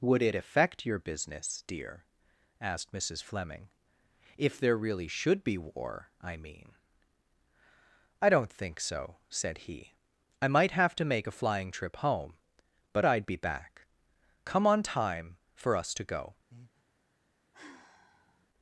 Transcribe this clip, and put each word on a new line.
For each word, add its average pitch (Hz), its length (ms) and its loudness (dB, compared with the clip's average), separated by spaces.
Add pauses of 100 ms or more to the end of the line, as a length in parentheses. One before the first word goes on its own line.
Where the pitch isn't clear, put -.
"Would 123 220 4
it 110 100 4
affect 143 500 2
your 110 140 0
business, 76 680 -8
dear?" 82 380 -10 (540)
asked 92 360 -6
Missus 87 280 -6
Fleming. 90 460 -8 (720)
"If 143 200 0
there 120 200 4
really 101 320 -2
should 190 340 0
be 101 140 0
war, 62 520 -8 (120)
I 85 160 -8
mean?" 78 340 -16 (1500)
"I 202 80 8
don't 139 200 6
think 90 300 -8
so," 78 380 -6 (100)
said - 400 -4
he. 67 280 -14 (460)
"I 139 60 2
might 151 240 6
have 175 240 4
to 165 100 0
make 120 220 0
a 104 120 -6
flying 98 340 0
trip - 260 -8
home, 92 380 -2 (580)
but 104 120 4
I'd 117 200 4
be - 120 -2
back. - 500 -6 (580)
Come 208 220 2
on 208 160 6
time 87 560 -2 (160)
for 117 200 2
us 87 200 -2
to - 100 -4
go. - 320 -6 (2250)